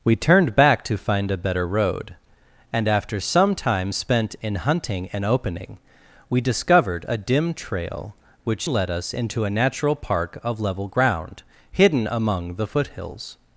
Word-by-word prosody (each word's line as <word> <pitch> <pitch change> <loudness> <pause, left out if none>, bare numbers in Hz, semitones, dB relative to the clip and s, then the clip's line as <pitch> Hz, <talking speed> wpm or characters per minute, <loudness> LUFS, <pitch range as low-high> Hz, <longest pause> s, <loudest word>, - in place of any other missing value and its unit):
We 115 -1 +4
turned 175 +6 +5
back 140 +1 +7
to 110 -6 -2
find 100 -1 -1
a 95 - -1
better 90 0 -2
road 105 +3 -2 0.6
and 115 -1 0
after 105 0 0
some 185 - +3
time 100 - -1
spent 115 +2 -1
in 110 -2 -4
hunting 105 - -2
an 100 -1 -4
opening 100 -5 -2 0.5
we 125 0 +1
discovered 125 - +3
a 120 - -1
dim 140 - 0
trail 95 - -8 0.3
which 110 -4 -3
led 95 -2 -1
us 85 +1 -4
into 115 -1 -3
a 100 - -2
natural 135 +7 +1
park 85 - -4
of 120 -1 -4
level 100 -1 -4
ground 115 -7 0 0.3
hidden 145 - +4
among 100 -7 -2
the 110 +3 -3
foothills. 145 +3 -6
110 Hz, 160 wpm, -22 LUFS, 95-130 Hz, 0.6 s, back